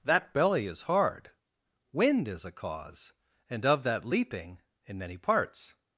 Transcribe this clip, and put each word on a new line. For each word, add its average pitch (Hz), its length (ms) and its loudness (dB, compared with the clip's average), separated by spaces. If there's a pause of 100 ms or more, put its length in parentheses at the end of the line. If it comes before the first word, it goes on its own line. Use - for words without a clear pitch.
That 160 300 0
belly 156 320 4
is 85 180 -8
hard, 175 460 0 (600)
wind 151 360 2
is 92 160 -8
a 90 80 -10
cause, 76 640 -10 (340)
and 120 180 -6
of 139 180 4
that 117 200 0
leaping 101 540 -4 (280)
in 98 120 -10
many 90 200 -8
parts. - 580 -2 (240)